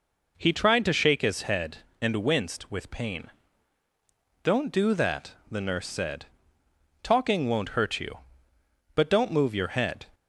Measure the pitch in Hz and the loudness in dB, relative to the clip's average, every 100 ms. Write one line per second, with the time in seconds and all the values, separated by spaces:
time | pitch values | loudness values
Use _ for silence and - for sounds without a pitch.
0 | _ _ _ _ 170 160 208 233 196 151 | _ _ _ _ 0 4 4 4 2 4
1 | 151 143 113 - - 98 82 - _ _ | 4 4 0 0 -2 -2 -2 -10 _ _
2 | 117 110 113 156 87 - - 95 - - | -2 0 0 0 -2 -12 -8 -10 -8 -8
3 | 117 85 - _ _ _ _ _ _ _ | -8 -8 -14 _ _ _ _ _ _ _
4 | _ _ _ _ - 226 285 190 208 190 | _ _ _ _ 0 0 0 0 0 2
5 | 104 73 - - _ 107 98 90 - - | 0 -2 -10 -20 _ -6 -2 -4 -4 -6
6 | 82 76 - _ _ _ _ _ _ _ | -6 -6 -14 _ _ _ _ _ _ _
7 | - 240 247 196 127 117 95 - 107 - | 0 2 2 0 2 0 0 0 0 -2
8 | - - - - _ _ _ _ _ - | -8 -12 -20 -20 _ _ _ _ _ -2
9 | 151 202 240 160 135 104 92 127 104 - | 2 2 2 2 2 0 -2 -2 -2 -4
10 | - _ | -16 _